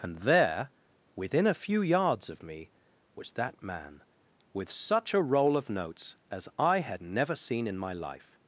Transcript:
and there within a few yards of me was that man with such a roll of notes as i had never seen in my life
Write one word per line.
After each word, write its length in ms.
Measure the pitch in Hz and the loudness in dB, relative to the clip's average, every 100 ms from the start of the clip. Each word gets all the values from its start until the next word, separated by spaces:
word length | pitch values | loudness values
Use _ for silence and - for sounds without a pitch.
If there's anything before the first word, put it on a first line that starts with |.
and 180 | 92 82 | -8 -4
there 520 | 107 175 113 82 139 _ _ _ _ | 4 6 6 2 -6 _ _ _ _
within 300 | - 95 147 | -8 0 4
a 80 | 208 | 4
few 280 | 170 - 214 | 2 0 0
yards 480 | 185 175 185 113 - | 4 4 4 0 -4
of 120 | 80 | -10
me 300 | 82 80 80 _ _ _ _ | -10 -12 -14 _ _ _ _
was 160 | - - | -14 -10
that 300 | - 120 - | -4 -6 -6
man 420 | 98 87 73 73 _ _ _ _ _ | -8 -8 -10 -18 _ _ _ _ _
with 160 | 98 92 | -6 -4
such 440 | - - 214 226 | -4 0 0 2
a 80 | 202 | 0
roll 340 | 147 139 143 | 4 4 4
of 140 | 143 131 | 2 0
notes 480 | 101 82 - - - _ | -4 -4 -8 -16 -18 _
as 200 | 95 - - | -8 -8 0
i 220 | 156 190 | 2 2
had 240 | 135 92 | -2 -8
never 340 | 87 101 147 | -4 -2 -2
seen 320 | 151 - 117 113 | -2 -2 -2 -2
in 100 | 95 | -4
my 160 | 95 | -6
life 440 | 90 78 69 - _ | -6 -8 -10 -18 _